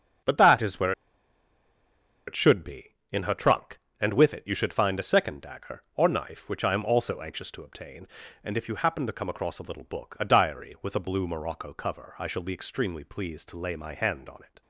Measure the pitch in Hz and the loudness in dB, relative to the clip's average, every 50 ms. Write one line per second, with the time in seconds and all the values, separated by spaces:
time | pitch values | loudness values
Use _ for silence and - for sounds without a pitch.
0 | _ _ _ _ _ - 143 - 208 175 135 - 113 101 - - 95 92 95 _ | _ _ _ _ _ -2 6 8 10 10 10 8 4 -2 0 0 0 0 0 _
1 | _ _ _ _ _ _ _ _ _ _ _ _ _ _ _ _ _ _ _ _ | _ _ _ _ _ _ _ _ _ _ _ _ _ _ _ _ _ _ _ _
2 | _ _ _ _ _ - - - - 160 127 92 78 - 69 64 - - _ _ | _ _ _ _ _ -10 -6 4 6 6 6 6 0 -12 -12 -12 -16 -20 _ _
3 | _ _ - 98 92 98 98 - - 147 - - - _ - _ _ _ _ _ | _ _ -4 -2 0 0 -4 2 4 4 4 4 0 _ -20 _ _ _ _ _
4 | 107 107 104 120 151 147 - - _ 98 101 - 113 101 - - 104 98 95 92 | -2 0 6 6 6 6 4 -6 _ -6 -2 -2 -2 0 0 0 0 2 0 -2
5 | 95 - - 196 - - 76 71 - 71 65 65 - - - - _ _ _ - | 0 2 2 2 2 0 -10 -10 -14 -14 -16 -16 -12 -12 -14 -14 _ _ _ 2
6 | 160 180 139 90 - - - - - - 101 - - 101 92 107 98 104 120 120 | 2 4 2 0 -4 -6 -14 -16 -8 -8 -4 0 2 2 2 2 2 4 2 2
7 | - - - - 80 80 - - 90 - - - 78 71 - - 82 76 67 82 | 2 0 -6 -6 -6 -10 -10 -10 -10 -10 -12 -12 -16 -14 -14 -14 -14 -14 -14 -16
8 | 95 - - - - - - _ - - 104 117 - - - - - 165 - - | -18 -18 -18 -20 -20 -20 -20 _ -6 -2 -2 -2 -2 -4 -4 0 0 0 0 0
9 | 139 110 - - 101 92 - - 95 87 - - 87 90 - 76 67 _ - 71 | -4 -4 -4 -4 -6 -6 -4 -2 -4 -4 -4 -6 -8 -10 -10 -10 -8 _ -8 -8
10 | - _ - - 107 101 123 110 92 78 71 64 - - - - - 98 - 104 | -8 _ -6 -6 2 4 6 6 6 4 0 -8 -14 -16 -16 -8 -8 -2 -2 -2
11 | 87 95 92 98 92 85 85 80 76 82 82 _ - 76 71 - - 98 87 - | -2 0 0 0 0 0 -4 -4 -4 -6 -6 _ -10 -12 -12 -6 -6 -6 -6 -6
12 | - - - - 92 87 - 95 85 90 92 - - - - - 123 95 85 78 | -14 -18 -10 -8 -6 -4 -4 -4 -4 -4 -6 -6 -6 -8 -2 -2 -2 -2 -2 -6
13 | 71 _ - - 98 85 78 78 - - - 85 87 90 85 80 78 78 73 - | -10 _ -8 -6 -6 -4 -6 -8 -12 -12 -8 -6 -4 -4 -4 -6 -8 -10 -6 -2
14 | 110 107 85 69 - - - - - _ _ - _ | -2 -2 -2 -4 -10 -16 -16 -18 -20 _ _ -20 _